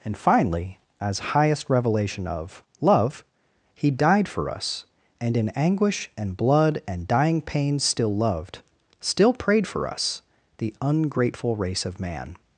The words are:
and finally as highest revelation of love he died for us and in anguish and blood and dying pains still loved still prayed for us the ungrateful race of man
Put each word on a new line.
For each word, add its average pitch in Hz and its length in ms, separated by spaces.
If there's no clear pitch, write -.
and 101 140
finally 95 600
as 101 200
highest 151 500
revelation 107 580
of 85 360
love 147 440
he 147 180
died 165 360
for 71 220
us - 360
and 117 160
in 110 140
anguish 190 680
and 98 200
blood 151 500
and 90 200
dying 151 360
pains 143 420
still 107 300
loved 98 460
still 220 320
prayed 208 340
for - 200
us - 360
the 113 220
ungrateful 131 760
race 92 280
of 92 160
man 82 360